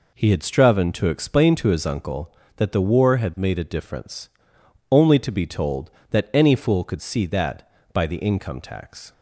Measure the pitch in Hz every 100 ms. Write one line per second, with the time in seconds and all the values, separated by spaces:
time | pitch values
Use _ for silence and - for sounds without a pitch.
0 | _ _ 110 90 - - 127 101 87 -
1 | 87 76 - 143 160 165 110 82 76 71
2 | 76 69 80 _ _ _ 104 101 95 123
3 | 131 127 104 82 95 87 80 80 - 64
4 | - - - _ _ _ _ _ _ 135
5 | 160 143 - 95 82 - 73 67 - _
6 | _ 110 - 143 151 131 - 95 90 80
7 | - 123 87 95 78 - _ _ _ 95
8 | 82 82 104 98 - 65 - 50 - -
9 | - _